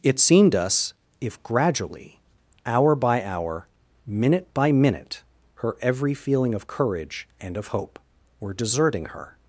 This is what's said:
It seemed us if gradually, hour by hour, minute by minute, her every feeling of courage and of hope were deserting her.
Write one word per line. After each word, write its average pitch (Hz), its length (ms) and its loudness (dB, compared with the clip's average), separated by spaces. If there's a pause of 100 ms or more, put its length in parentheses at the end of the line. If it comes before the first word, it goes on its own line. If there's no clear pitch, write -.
It 135 140 2
seemed 180 380 6
us - 400 -2 (240)
if - 240 -10
gradually, 117 760 -2 (440)
hour 135 300 4
by 123 260 0
hour, 85 460 -6 (400)
minute 127 440 0
by 139 200 2
minute, 135 500 0 (340)
her - 240 -6
every 131 360 -2
feeling 131 400 0
of 104 100 -8
courage 90 600 -4 (120)
and 90 160 -10
of 104 200 -8
hope - 240 -8 (400)
were 98 140 -8
deserting 110 520 -2
her. - 300 -16 (120)